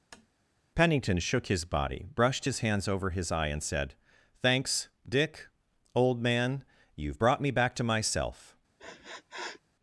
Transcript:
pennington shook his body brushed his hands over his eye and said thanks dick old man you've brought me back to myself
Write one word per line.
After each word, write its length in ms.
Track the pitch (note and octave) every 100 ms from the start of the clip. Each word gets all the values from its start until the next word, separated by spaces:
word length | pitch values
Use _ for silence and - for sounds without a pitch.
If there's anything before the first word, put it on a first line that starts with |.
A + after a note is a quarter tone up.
| _ - _ _ _ _ _
pennington 460 | - E3+ D3 A2 F2
shook 260 | - B2+ -
his 180 | F#2+
body 420 | E2 D#2 C#2 C#2 F2+
brushed 320 | - A#2+ C3+
his 160 | C#3 A#2+
hands 280 | A2+ G#2 G2
over 220 | G2 F#2+
his 200 | F#2 E2+
eye 180 | E2 D2+
and 140 | D2
said 320 | - D2+ C#2+ - _ _ _ _
thanks 480 | B2+ B2+ C3 - - _ -
dick 420 | B2 D#3 - - _ _ _ _
old 280 | A#2+ B2+ A#2+
man 420 | A#2+ A#2+ B2 C3+ - _ _ -
you've 260 | D2 C#2+
brought 220 | A#2 C#3
me 120 | C#3+
back 220 | A#2+ B2 -
to 80 |
myself 760 | A#2 A2 G#2+ - B1 - - _ _ _ - - - - _ - - - _ _